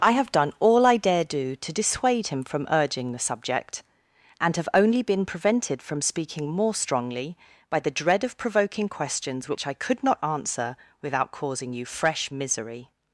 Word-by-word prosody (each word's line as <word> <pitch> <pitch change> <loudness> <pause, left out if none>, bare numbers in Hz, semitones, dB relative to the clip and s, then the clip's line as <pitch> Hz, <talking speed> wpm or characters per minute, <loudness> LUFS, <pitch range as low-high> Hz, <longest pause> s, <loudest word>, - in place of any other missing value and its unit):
I 225 - +8
have 270 -1 +1
done 145 0 +3
all 235 +4 +7
I 245 -1 +8
dare 185 -5 +3
do 140 -4 -4
to 165 - -8
dissuade 225 +2 +2
him 135 -3 -4
from 140 +2 -4
urging 140 -5 +1
the 120 0 -1
subject, - - -4 0.6
and 170 0 +2
have 170 - -3
only 220 +7 +5
been 195 -3 0
prevented 190 - 0
from 145 +3 -6
speaking 150 +2 -2
more 215 +7 +1
strongly 125 0 -2 0.3
by 160 -1 0
the 150 - -1
dread 175 - +2
of 255 - -3
provoking 210 -2 0
questions 135 -4 -4
which 145 -1 -4
I 140 - -4
could 255 - -2
not 265 -1 +3
answer 130 -5 -2 0.3
without 140 -3 -1
causing 130 -3 -6
you 120 0 -7
fresh 160 +1 -1
misery. 125 -3 -4
155 Hz, 180 wpm, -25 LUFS, 135-205 Hz, 0.6 s, I